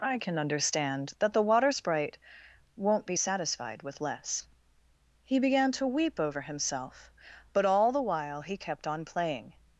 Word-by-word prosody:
I 265 -1 +1
can 180 -9 -3
understand 145 -2 0
that 210 +1 +2
the 220 - +6
Water 230 +6 +5
Sprite 160 - -1 0.6
won't 210 -2 +1
be 180 - -2
satisfied 180 -3 -1
with 140 +1 -11
less." 145 - -3 0.8
He 265 0 +2
began 265 0 +4
to 265 +1 -1
weep 305 - 0
over 145 -2 -1
himself, 140 -3 -4 0.4
but 200 - +4
all 205 +6 +5
the 285 - +2
while 150 - -3
he 195 +6 -7
kept 155 -4 -7
on 155 +1 -4
playing. 170 -2 -4
175 Hz, 160 wpm, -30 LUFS, 150-230 Hz, 0.8 s, the